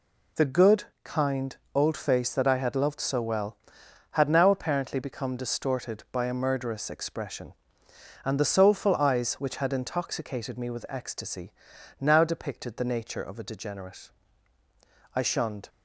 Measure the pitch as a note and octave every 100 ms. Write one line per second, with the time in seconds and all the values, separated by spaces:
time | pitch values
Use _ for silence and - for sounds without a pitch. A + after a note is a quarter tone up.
0 | _ _ _ - C#3+ C3+ F#3+ G#3 - _
1 | - - C#3+ C3+ C3 - _ C#3+ D3+ D#3
2 | - B2+ B2 - C3+ C3 C3 C3 D3 -
3 | - B2+ A2+ A2 G#2 _ - - - -
4 | _ - D3 E3 F#3 G3 - C#3 C3 C3+
5 | C3 - C3 B2+ B2+ - C#3 B2+ - G#2+
6 | - B2+ B2 B2+ C3 C3 A#2+ A2 - -
7 | - - G#2 - D#2 - _ _ _ -
8 | - - C3+ C#3 D3 - G3 G3+ G#3 E3+
9 | C#3+ B2+ A#2+ - C3+ - C3 C3+ B2+ F3
10 | E3+ - - B2+ A2+ A2+ A#2+ A#2+ - C3
11 | - - G2+ - F2 _ - - - -
12 | C#3 D#3 E3 E3 - - B2 - B2 A#2+
13 | A2+ G#2+ E2 G#2+ G#2+ G#2+ G#2+ G2 F#2 -
14 | - _ _ _ _ _ _ _ _ _
15 | _ B2+ B2+ D3 A2+ G#2 - _